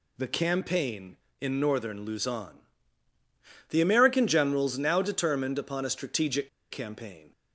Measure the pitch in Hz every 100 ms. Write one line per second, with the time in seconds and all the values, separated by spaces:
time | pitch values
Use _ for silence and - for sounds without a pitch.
0 | _ - 127 - 170 180 - 180 135 104
1 | 95 - _ _ 139 135 147 135 110 104
2 | 104 107 127 117 90 73 _ _ _ _
3 | _ _ _ _ - - _ 160 175 226
4 | 254 262 214 151 143 139 139 123 147 175
5 | 196 196 165 139 131 139 - 135 131 -
6 | 135 - 156 131 - _ _ - 113 107
7 | 113 85 76 _ _